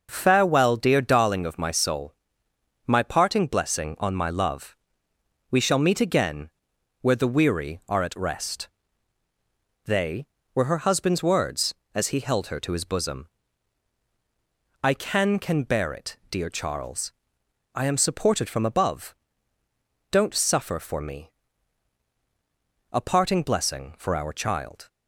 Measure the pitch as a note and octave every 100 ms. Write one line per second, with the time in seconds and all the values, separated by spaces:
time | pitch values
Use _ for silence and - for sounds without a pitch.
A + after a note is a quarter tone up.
0 | - - F#3+ F#3+ F#3+ D3 B2+ A#2+ B2+ C#3
1 | B2 B2 A2 G2 E2+ - E2 - F2+ D2
2 | C#2+ _ _ _ _ _ _ _ - A#2+
3 | A#2 D#3+ F#3+ A3 E3 G#2 E2 - D#2 E2+
4 | G2+ F#2 E2+ F2 F#2 C#2 - _ _ _
5 | _ _ _ _ _ C3 - C3+ D#3 G3+
6 | G#3+ D#3 F#2 D2+ D2+ _ _ _ _ _
7 | B2+ B2 B2+ C3 D#3 F2 D2 E2 - G2+
8 | F2 F2 F2+ - - - - _ _ _
9 | _ _ _ _ _ _ _ _ - G#2
10 | E2 F#2 C#3+ _ _ C3 B2+ E3 G3 F#3+
11 | F#3 F3 D#3+ F#3 D2+ C2+ - - _ G#2
12 | G#2+ C#3 C3 A2+ - D2 - F2 F2+ F#2
13 | D#2 C2+ - _ _ _ _ _ _ _
14 | _ _ _ _ _ _ _ _ C3+ C3+
15 | - G3+ G3 G3+ - D#3+ B2+ A#2 E2 C2
16 | - - _ G2 E2 - D#2+ D2 B1 C2
17 | - _ _ _ _ _ _ - C3+ C#3+
18 | - - G#3+ G#3+ A2 A2+ A2 F3+ D#3+ D2
19 | - _ _ _ _ _ _ _ _ _
20 | _ F#3+ G#3 - - D#3+ - E2 - D2+
21 | D2 C#2 D#2+ _ _ _ _ _ _ _
22 | _ _ _ _ _ _ _ _ _ A#2+
23 | - F3+ F#3 F#3 D3 F#2+ - C#2 C2+ D2+
24 | - E2 D2+ - A2 E2 A#1+ - - _